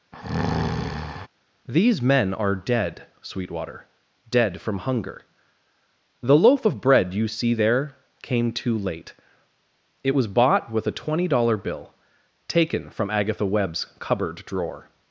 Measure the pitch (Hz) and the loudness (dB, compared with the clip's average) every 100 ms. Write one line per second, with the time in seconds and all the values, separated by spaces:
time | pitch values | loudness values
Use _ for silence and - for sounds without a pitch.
0 | _ - 80 80 80 80 80 80 78 76 | _ -16 -6 -2 -2 -2 -2 -2 -4 -6
1 | 76 78 95 _ _ _ - 131 226 180 | -10 -12 -16 _ _ _ -2 2 2 2
2 | 123 139 98 95 101 95 90 120 90 82 | 2 4 2 0 0 0 0 0 0 -6
3 | - _ - 95 90 85 80 - - _ | -20 _ -10 -8 -6 -6 -8 -12 -20 _
4 | _ _ - 123 110 87 - 98 131 127 | _ _ -2 2 2 -2 -6 -4 -2 -4
5 | 87 - _ _ _ _ _ _ _ _ | -4 -12 _ _ _ _ _ _ _ _
6 | _ _ 120 147 214 277 214 117 131 131 | _ _ 4 6 6 6 2 0 4 4
7 | 90 95 110 - 120 113 107 123 147 - | 4 -2 -2 -2 -2 2 2 2 -2 -12
8 | _ _ - 120 120 117 120 113 98 82 | _ _ -2 0 0 -2 -2 -2 -2 -6
9 | - - _ _ _ _ _ _ _ _ | -12 -20 _ _ _ _ _ _ _ _
10 | - 156 110 98 127 196 - 113 104 - | 0 0 2 4 4 4 0 -2 -2 -4
11 | - 160 180 131 117 107 92 76 73 _ | -4 -2 0 2 2 0 -2 -8 -10 _
12 | _ _ _ _ - 170 165 90 76 - | _ _ _ _ -2 0 0 -2 -6 -4
13 | 101 107 101 101 98 104 95 80 - _ | -2 0 0 0 0 0 0 -4 -12 _
14 | - 113 90 85 - 95 85 76 - _ | -2 -2 -2 -6 -8 -4 -4 -6 -16 _
15 | _ | _